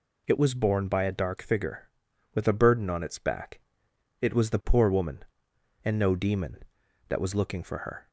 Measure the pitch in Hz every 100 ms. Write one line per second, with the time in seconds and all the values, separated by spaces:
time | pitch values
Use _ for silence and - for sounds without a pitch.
0 | _ _ - 120 143 127 107 98 98 95
1 | 95 92 92 92 - 110 82 - - _
2 | _ _ _ 110 107 104 117 120 98 87
3 | 85 - - 50 - - _ _ _ _
4 | _ _ 117 113 113 104 - 120 110 95
5 | 85 65 - _ _ _ _ _ 110 107
6 | 98 92 98 101 76 - - _ _ _
7 | _ - 90 101 98 92 - 76 - -
8 | _